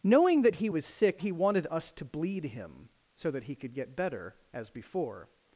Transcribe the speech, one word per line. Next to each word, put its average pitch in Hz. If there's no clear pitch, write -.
Knowing 302
that 226
he 220
was 165
sick -
he 202
wanted 185
us 160
to -
bleed 165
him 104
so -
that 135
he 139
could 123
get 131
better 117
as 113
before. 113